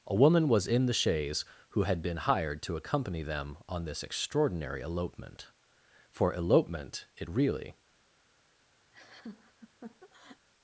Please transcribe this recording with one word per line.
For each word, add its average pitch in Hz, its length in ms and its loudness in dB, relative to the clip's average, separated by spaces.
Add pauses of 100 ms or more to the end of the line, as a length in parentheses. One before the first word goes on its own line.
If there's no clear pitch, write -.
A 104 100 -2
woman 156 340 6
was 107 180 4
in 127 200 4
the 123 60 2
chaise 76 520 0 (240)
who 104 140 2
had 90 180 0
been 85 160 -2
hired 82 460 0
to 87 120 -4
accompany 90 460 -2
them 73 360 -6 (120)
on 85 160 -4
this 73 160 -6
extraordinary 82 800 -2
elopement." - 720 -6 (600)
For 92 200 2
elopement 85 760 0 (100)
it 90 120 -8
really 107 480 0 (2750)